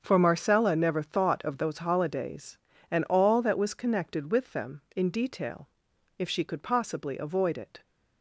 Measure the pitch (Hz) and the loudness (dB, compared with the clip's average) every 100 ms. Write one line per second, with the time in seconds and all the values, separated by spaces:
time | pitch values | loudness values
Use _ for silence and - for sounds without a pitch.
0 | - 190 175 165 - 214 226 160 165 156 | 4 6 6 4 4 4 4 2 2 0
1 | 151 202 185 - - 143 160 151 170 180 | -2 0 0 0 -4 -4 -6 -4 0 0
2 | 170 135 127 147 - - _ _ _ 170 | 0 -2 -6 -10 -16 -20 _ _ _ -2
3 | - 185 196 233 233 190 208 - 247 214 | 2 4 6 4 2 0 -2 -2 -2 -2
4 | 160 160 147 226 - 143 113 143 _ - | -2 -6 0 -2 -2 -8 -8 -12 _ -2
5 | 185 202 254 - 123 - 143 _ _ _ | -2 -2 -6 -4 -8 -8 -18 _ _ _
6 | _ _ 180 - - 151 - 240 226 170 | _ _ -6 -4 -4 -6 -2 -2 -2 -8
7 | 147 131 151 185 185 139 - - _ _ | -8 -8 -4 -2 -2 -2 -10 -20 _ _
8 | _ _ | _ _